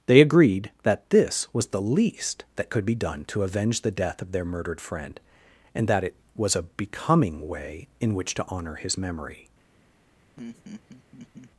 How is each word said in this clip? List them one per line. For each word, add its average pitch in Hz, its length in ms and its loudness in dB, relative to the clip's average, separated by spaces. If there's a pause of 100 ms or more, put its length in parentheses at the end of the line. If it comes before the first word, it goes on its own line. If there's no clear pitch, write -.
They 127 140 10
agreed 135 500 6 (120)
that - 260 0
this - 440 2
was 117 140 -2
the 98 140 -2
least 143 640 -2 (120)
that - 140 -6
could 104 160 -2
be 113 100 0
done 80 300 -6
to 104 180 -4
avenge 104 380 -2
the 110 100 -2
death 90 300 -4
of 92 100 -10
their 90 140 -4
murdered 85 360 -6
friend, 76 380 -10 (560)
and 113 120 0
that 98 160 2
it 87 120 -6 (200)
was 104 200 0
a 87 80 -2
becoming 92 840 0
way 76 400 -10 (120)
in 110 160 0
which 92 200 -4
to - 120 -4
honor 82 280 -8
his - 220 -6
memory. 87 520 -8 (2000)